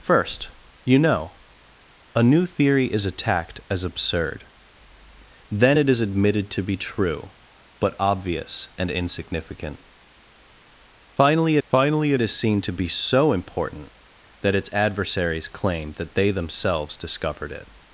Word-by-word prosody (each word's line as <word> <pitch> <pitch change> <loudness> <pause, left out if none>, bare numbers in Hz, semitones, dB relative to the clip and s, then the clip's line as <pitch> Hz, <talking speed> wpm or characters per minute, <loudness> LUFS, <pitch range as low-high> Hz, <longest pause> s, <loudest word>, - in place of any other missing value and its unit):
First, - - +1 0.3
you 130 +1 +5
know, 155 +2 +2 0.8
a 115 - +4
new 155 +9 +5
theory 140 -6 +2
is 105 -1 0
attacked 95 - -2
as 95 -2 -2
absurd; 90 - -2 1.1
then 125 +8 +5
it 145 -3 +4
is 125 -3 +4
admitted 105 -1 0
to 100 - 0
be 95 -1 -3
true, - - -4 0.5
but - - -1
obvious 95 -3 -2
and 90 -1 -3
insignificant; 90 -1 -6 1.4
finally 155 +2 +4
finally 145 +2 +3
it 135 - +2
is 110 - +3
seen 105 -3 +2
to - - 0
be 90 0 -4
so 130 - +3
important 90 - -6 0.5
that 100 0 +1
its 100 - -1
adversaries 95 -5 -1
claim 80 -6 -4
that 85 +1 -10
they 100 +2 +3
themselves 80 -4 0
discovered - - -4
it. - - -13
100 Hz, 130 wpm, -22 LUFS, 90-135 Hz, 1.4 s, you